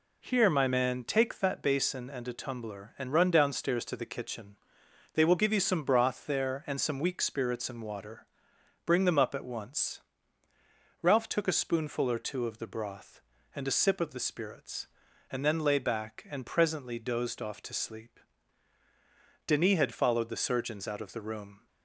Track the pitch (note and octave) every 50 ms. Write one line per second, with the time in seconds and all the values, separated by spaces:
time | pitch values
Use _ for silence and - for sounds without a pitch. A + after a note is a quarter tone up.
0 | _ _ _ _ - - B3+ B3 A#3 F#3+ D#3 C#3 C3+ B2+ B2+ B2+ B2+ B2+ B2 B2+
1 | A#2+ - - A3 A#3 A3+ - - - F#3 F3 C#3 - C#3+ C#3 C#3 - - - C3
2 | B2 B2+ C#3 B2+ A#2+ B2 A#2+ - - C#3+ C3 B2 A2+ A2 G2+ G2 G2+ A2+ _ -
3 | C3+ B2+ C3+ D#3+ F3+ F#3 E3 D#3+ D3 C#3+ C3 - - C#3 B2 A#2+ - - C3 A2
4 | A#2 - - - A#2 - - - G#2 G2+ G2+ _ _ _ _ _ _ _ _ _
5 | _ _ _ - D#3+ E3 F3+ E3+ G#3 G#3 G#3+ G3+ - - G3 E3 C#3 C3+ C3 B2
6 | B2 C3 B2 - - - C#3+ C3+ C3+ C3 C3 C#3 - - C#3 C3+ - - C#3+ C3+
7 | D3+ F3+ F3+ - - - _ C#3 B2+ B2 B2 A#2+ - - A#2+ A#2 A2+ G#2+ G#2 G2+
8 | F#2+ G#2 A2+ - - _ _ _ _ _ _ _ _ _ _ _ _ - E3+ F#3
9 | F#3+ F3+ E3 D3 C3 - - C3+ - C3 B2 A2+ G#2 B2 C#3+ - - - - -
10 | _ _ _ _ _ _ _ _ _ _ _ _ _ _ _ _ _ _ _ _
11 | - E3+ G3+ A3+ - - - - - - D#3+ - - _ E3+ D#3+ D#3 D3 - -
12 | C#3 B2 A#2+ A2+ - - - C3 A#2+ A#2 G#2+ - A#2 G2+ - A2+ G#2+ G2+ G2 G2
13 | - - - - _ _ _ _ _ _ _ C#3+ C3+ C3+ C3 - - G3 F#3 -
14 | E3+ D3+ - B2 - - - - A2 G#2 A2+ - _ - - - - _ _ _
15 | _ _ _ _ _ _ - C3 C#3 D3+ D#3+ E3 D3+ D3 C#3+ C#3 A#2+ B2+ A2+ A2
16 | A2 A2 _ - - G3 D#3 C3+ B2 - - - E3 D#3 D#3+ D3 C3 B2 A#2+ A#2
17 | A2 B2 A#2+ A#2+ B2 A2+ - - A#2+ G#2+ G2+ - - - - - - - A2 A2
18 | A2+ A#2 _ - _ _ _ _ _ _ _ _ _ _ _ _ _ _ _ _
19 | _ _ _ _ _ _ _ _ _ - D#3 C#3+ E3 G3 G3+ E3 C#3+ - - -
20 | C#3 B2 A#2 A#2 A#2 G#2+ A2+ - - - B2 A#2+ A#2 - A2 G2+ F#2+ A#2 G#2 G#2
21 | G#2+ G2 - A#2 G2+ G#2+ A2 G#2+ G2+ G2+ G2+ G2 _ _ _ _